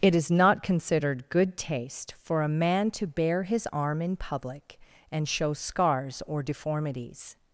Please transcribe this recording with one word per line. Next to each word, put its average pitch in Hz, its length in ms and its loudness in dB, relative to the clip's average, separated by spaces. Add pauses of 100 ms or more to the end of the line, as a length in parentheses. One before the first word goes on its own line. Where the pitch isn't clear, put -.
It 190 140 6
is 170 160 2
not 180 320 6
considered 147 640 0
good 185 260 4
taste - 640 -8
for 160 220 -2
a 151 60 0
man 170 440 2
to - 140 -4
bare 165 380 0
his 214 280 -2
arm 147 300 -2
in 180 160 -2
public - 640 -8 (320)
and 151 160 -2
show 151 240 0
scars 139 720 0
or 151 160 -4
deformities. 143 960 -6 (180)